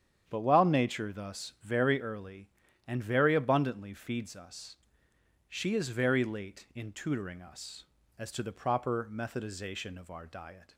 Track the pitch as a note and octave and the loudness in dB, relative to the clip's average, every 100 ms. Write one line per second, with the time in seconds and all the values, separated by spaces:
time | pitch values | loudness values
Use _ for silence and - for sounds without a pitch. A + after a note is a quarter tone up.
0 | _ _ _ A2 A#2 D3+ F#3 C#3+ A#2+ - | _ _ _ -2 6 8 8 4 2 -2
1 | G#2 G2 G2 G2 - _ G#2 A#2+ C3 C#3 | -6 -6 -10 -10 -12 _ -2 4 4 4
2 | A#2 G#2+ F#2+ G2 G2+ _ _ _ - B2 | -2 -8 -10 -16 -20 _ _ _ -6 -4
3 | G#2 B2 D3 D#3 B2 C#3 C3+ G2+ G2+ G2 | 2 4 6 4 4 4 4 -2 -10 -12
4 | - A#2+ G#2+ G2 F2 - - - _ _ | -6 -6 -6 -14 -16 -16 -16 -20 _ _
5 | _ _ _ _ _ - F3+ A3 C#3 A2+ | _ _ _ _ _ -4 0 0 0 2
6 | B2+ C3 A#2 G#2+ G2 - - - A2 - | 4 6 4 -2 -8 -14 -16 -12 -12 -6
7 | D#3 B2+ F#2+ F2+ F2 - - - - _ | -2 0 -2 -10 -14 -14 -14 -14 -20 _
8 | _ - A2+ - A2 G2 B2+ A#2+ C3 A#2 | _ -12 -8 -6 -6 -4 0 2 2 -2
9 | A2 G#2+ A#2 B2 G#2+ F#2 G2 F#2+ G#2 F2+ | -2 -6 -6 -4 -6 -8 -8 -8 -10 -12
10 | F2 E2+ E2+ F#2 E2 F#2+ - | -12 -14 -12 -14 -14 -18 -20